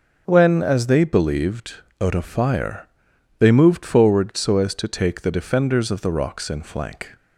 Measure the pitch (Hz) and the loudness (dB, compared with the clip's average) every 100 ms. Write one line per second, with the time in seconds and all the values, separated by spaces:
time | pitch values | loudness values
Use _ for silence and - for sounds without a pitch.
0 | _ _ - 175 170 170 - 131 117 135 | _ _ 0 4 4 2 0 -2 2 0
1 | 170 101 78 71 82 117 - - _ _ | 2 0 0 -2 -4 -6 -16 -20 _ _
2 | 95 90 - - 127 104 52 - - _ | -4 -2 -6 -4 -4 -4 -6 -10 -20 _
3 | _ _ _ _ 110 120 170 175 - 120 | _ _ _ _ 4 6 6 2 0 4
4 | 113 101 98 - - 98 98 - 107 - | 4 2 -2 -6 -2 0 0 -4 -10 -4
5 | 90 - 92 87 - 127 135 127 110 98 | -4 -4 -6 -6 -4 -4 0 -2 -2 -4
6 | 95 78 69 - - 78 - 76 60 - | -4 -4 -6 -8 -10 -10 -10 -10 -10 -14
7 | - _ _ | -20 _ _